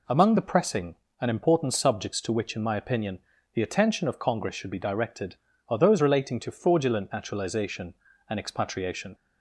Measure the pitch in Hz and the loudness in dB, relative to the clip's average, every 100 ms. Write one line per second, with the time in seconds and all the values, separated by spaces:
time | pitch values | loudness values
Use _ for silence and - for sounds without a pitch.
0 | - 135 208 214 - 185 - 104 87 - | 2 4 6 4 2 0 2 -4 -6 -14
1 | _ _ 123 117 - 165 135 - 139 110 | _ _ -2 0 4 2 2 2 0 0
2 | - - - 117 - 113 110 104 - 120 | -6 -6 -2 -2 -2 -4 -4 -4 -2 -4
3 | 104 95 _ _ _ - 107 - 220 - | -4 -8 _ _ _ -2 0 2 2 2
4 | 147 - - 110 95 - 98 95 101 101 | -4 0 -2 -2 -4 -6 -8 -6 -2 -2
5 | 113 - 95 - _ _ _ 110 190 208 | -2 -4 -10 -10 _ _ _ 4 4 6
6 | 147 143 131 117 - - 180 170 131 110 | 4 4 0 -6 -6 -2 2 4 2 0
7 | 95 107 - 104 95 110 101 - 87 - | -2 -8 -6 -6 -4 -4 -4 -6 -12 -14
8 | _ _ _ 104 - - 101 - 92 85 | _ _ _ -6 -6 -6 -4 -4 -4 -6
9 | 95 92 _ _ | -12 -18 _ _